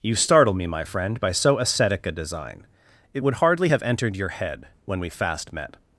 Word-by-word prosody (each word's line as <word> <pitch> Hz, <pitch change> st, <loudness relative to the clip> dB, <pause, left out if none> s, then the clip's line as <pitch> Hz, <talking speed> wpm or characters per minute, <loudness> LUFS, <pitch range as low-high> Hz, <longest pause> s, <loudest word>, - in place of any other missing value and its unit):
"You 115 Hz, +2 st, -2 dB
startle 155 Hz, -, +6 dB
me, 90 Hz, -2 st, -4 dB
my 80 Hz, -1 st, -5 dB
friend, 100 Hz, +5 st, -5 dB
by 90 Hz, -, -1 dB
so 125 Hz, +10 st, +3 dB
ascetic 100 Hz, -6 st, +1 dB
a 95 Hz, -, -3 dB
design! 80 Hz, -3 st, -10 dB, 0.5 s
It 135 Hz, -1 st, -5 dB
would 135 Hz, -1 st, +1 dB
hardly 175 Hz, +5 st, +3 dB
have 140 Hz, -7 st, +2 dB
entered 120 Hz, -4 st, -2 dB
your 95 Hz, -1 st, -4 dB
head, -, -, -8 dB, 0.2 s
when 95 Hz, -2 st, -5 dB
we 90 Hz, -1 st, -6 dB
fast -, -, -5 dB
met. -, -, -11 dB
100 Hz, 210 wpm, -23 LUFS, 90-130 Hz, 0.5 s, startle